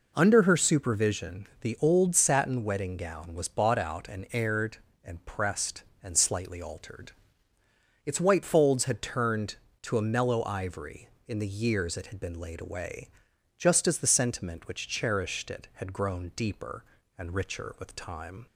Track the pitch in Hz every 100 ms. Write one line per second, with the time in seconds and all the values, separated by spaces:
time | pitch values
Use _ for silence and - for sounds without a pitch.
0 | _ - 185 226 190 165 - 151 127 104
1 | 107 104 85 92 104 - 117 110 151 180
2 | 185 170 - 139 139 123 104 98 95 90
3 | 85 80 85 82 85 - 107 117 82 80
4 | - 98 98 120 110 107 110 - _ _
5 | - 85 - - 101 95 - - - _
6 | 98 87 - 95 92 87 78 78 - -
7 | - - _ _ _ _ _ _ _ _
8 | - - 180 190 - 165 143 131 135 113
9 | - 127 117 107 104 - _ _ - 120
10 | 110 120 123 117 - 98 92 80 76 -
11 | - _ - 110 104 101 117 104 85 92
12 | - 98 90 82 85 85 87 87 87 -
13 | - - _ _ _ _ 170 170 - 160
14 | - - 123 - 90 82 - - - -
15 | 123 101 87 - - 92 - - 92 95
16 | 98 90 87 - 110 - 58 - _ _
17 | _ - 87 92 - - - - 92 -
18 | - 82 82 95 123